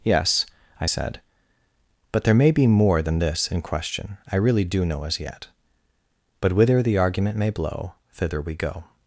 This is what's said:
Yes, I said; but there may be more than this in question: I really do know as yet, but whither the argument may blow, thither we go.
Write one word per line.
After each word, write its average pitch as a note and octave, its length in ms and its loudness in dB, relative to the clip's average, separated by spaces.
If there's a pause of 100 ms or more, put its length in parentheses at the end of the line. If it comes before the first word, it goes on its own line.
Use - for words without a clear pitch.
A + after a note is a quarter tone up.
Yes, F2+ 420 0 (340)
I D#2+ 60 -2
said; - 360 -6 (920)
but G#2+ 120 -2
there A2 100 4
may C#3 180 6
be C#3+ 140 4
more G#2 360 4
than D#2+ 180 0
this E2 280 -2
in F2 140 -4
question: - 560 -8 (140)
I G2 40 -2
really G#2+ 280 2
do F2+ 200 0
know D2+ 200 -4
as D2+ 160 -6
yet, - 280 -12 (920)
but F#2 140 0
whither B2 280 4
the A2 160 0
argument F#2+ 400 0
may G#2+ 120 0
blow, E2+ 440 -6 (200)
thither D#2 280 -4
we D#2+ 120 -8
go. D#2+ 320 -6 (220)